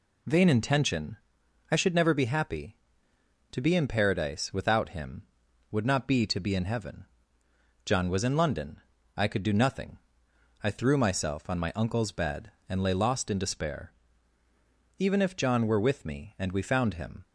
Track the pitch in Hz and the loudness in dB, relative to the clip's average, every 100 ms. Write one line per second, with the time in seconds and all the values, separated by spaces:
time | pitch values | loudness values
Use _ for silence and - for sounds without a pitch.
0 | _ _ - 160 185 120 - 143 139 82 | _ _ 0 4 6 6 4 2 2 -2
1 | 76 - _ _ _ _ _ 160 196 170 | -6 -12 _ _ _ _ _ 0 2 2
2 | 165 147 117 156 156 76 76 _ _ _ | 2 2 0 -2 -4 -6 -10 _ _ _
3 | _ _ _ _ _ - 139 180 131 110 | _ _ _ _ _ -2 0 2 0 2
4 | 101 87 73 73 - 95 110 110 - 87 | 2 2 -2 -4 -6 -2 2 2 0 -8
5 | 67 82 - _ _ _ _ 107 110 135 | -10 -12 -18 _ _ _ _ -4 0 -2
6 | - 131 107 101 95 95 92 117 82 - | 2 0 2 -2 -2 -2 -2 -4 -6 -14
7 | 92 _ _ _ _ _ _ _ - 98 | -20 _ _ _ _ _ _ _ 0 0
8 | 90 95 120 143 165 87 73 - _ _ | 2 0 2 2 2 0 -6 -12 _ _
9 | _ - 104 - 98 104 117 - - - | _ -4 -2 0 0 2 2 0 -12 -14
10 | _ _ _ _ _ _ 104 - 120 143 | _ _ _ _ _ _ -6 0 2 4
11 | 110 90 78 73 - 90 82 - 113 117 | 2 0 -4 -6 -4 -2 -2 -2 0 0
12 | 104 - 80 73 113 _ - 92 95 92 | -2 -2 -4 -4 -10 _ -6 -2 0 2
13 | 110 131 - 98 92 - 78 69 - _ | 0 0 -2 -2 -2 -4 -6 -6 -14 _
14 | _ _ _ _ _ _ _ _ _ _ | _ _ _ _ _ _ _ _ _ _
15 | 190 196 185 - 131 123 110 110 117 139 | 0 2 0 0 0 2 2 2 2 0
16 | - 73 90 - 92 95 - 131 117 85 | -6 -12 -14 -6 -2 -2 0 0 0 -2
17 | 67 90 - | -10 -12 -20